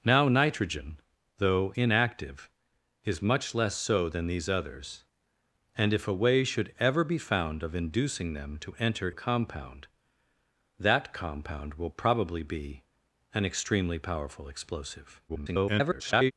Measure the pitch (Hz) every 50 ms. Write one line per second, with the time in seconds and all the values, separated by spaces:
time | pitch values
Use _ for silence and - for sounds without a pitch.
0 | _ 113 127 139 147 139 123 131 143 151 - - 104 82 - 71 65 71 78 -
1 | _ _ _ _ _ _ _ _ 101 95 92 92 95 98 - 120 123 120 107 113
2 | 120 117 - - - 71 69 71 - - _ _ _ _ _ _ _ _ _ _
3 | _ 107 92 - 98 107 127 139 - - - 117 113 101 - - - - 110 95
4 | 87 82 80 85 82 85 90 87 85 98 95 92 78 69 62 67 69 - - -
5 | _ _ _ _ _ _ _ _ _ _ _ _ _ _ _ - 107 107 107 101
6 | - - 98 92 110 123 127 131 131 127 - 117 104 - - - 117 127 131 160
7 | 165 147 175 156 - - 107 95 85 80 78 78 82 80 82 87 85 82 80 113
8 | 139 143 - - 90 82 78 73 71 73 78 78 - - - - 117 113 107 -
9 | 98 90 - - - 120 120 120 117 - - 82 67 64 67 69 - _ _ _
10 | _ _ _ _ _ _ _ _ _ _ _ _ _ _ _ _ 92 104 117 139
11 | - - - - 92 80 73 73 73 - 73 71 73 76 76 78 85 80 - -
12 | - 117 120 117 98 85 87 82 80 76 87 78 71 71 73 71 _ _ _ _
13 | _ _ _ _ _ _ - 110 101 90 - - - - 110 98 92 85 85 80
14 | - 92 85 78 73 73 - - 73 71 69 - - - 87 78 73 - - -
15 | 76 - - - _ _ 80 78 73 76 87 95 98 101 104 110 139 160 180 -
16 | - - - 117 131 131 -